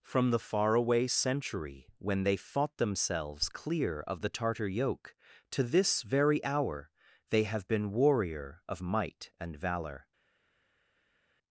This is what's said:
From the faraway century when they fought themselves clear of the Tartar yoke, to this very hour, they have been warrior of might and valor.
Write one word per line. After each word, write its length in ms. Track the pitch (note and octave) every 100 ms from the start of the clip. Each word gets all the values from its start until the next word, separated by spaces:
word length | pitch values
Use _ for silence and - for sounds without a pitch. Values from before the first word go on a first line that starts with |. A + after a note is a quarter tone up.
From 300 | - C3 B2
the 80 | A#2
faraway 680 | - G#2+ G#2+ A2+ A#2+ A#2+ B2
century 800 | - C3 C#3 - G2 D2+ C#2 - -
when 240 | F#2+ G2
they 120 | F#2+
fought 420 | G2 - C#3 D3 -
themselves 720 | A2 F#2+ - E2+ D2 D2+ -
clear 540 | - - E3 A2 D2+
of 200 | - F2+
the 80 | G#2
Tartar 380 | - A2+ A2 G#2
yoke, 480 | F#2+ C3 F2 - _ - - _
to 120 | -
this 400 | A#2+ D#3+ G3 -
very 400 | G#2 C3+ D3 D3+
hour, 480 | - D3 A2+ D2 C#2+ _ _ _ _
they 120 | A2
have 240 | G2+ G#2+ -
been 240 | A2 G#2
warrior 720 | G#2+ C#3+ C3+ F2+ D#2 C#2 D2+ -
of 120 | F2+
might 500 | F2+ G#2+ F2+ _ - _
and 160 | E2+ D2+
valor. 500 | F2+ F2 D#2 C#2 _ _ _ _ _ _ _ _ _ _ _ _ _ _ _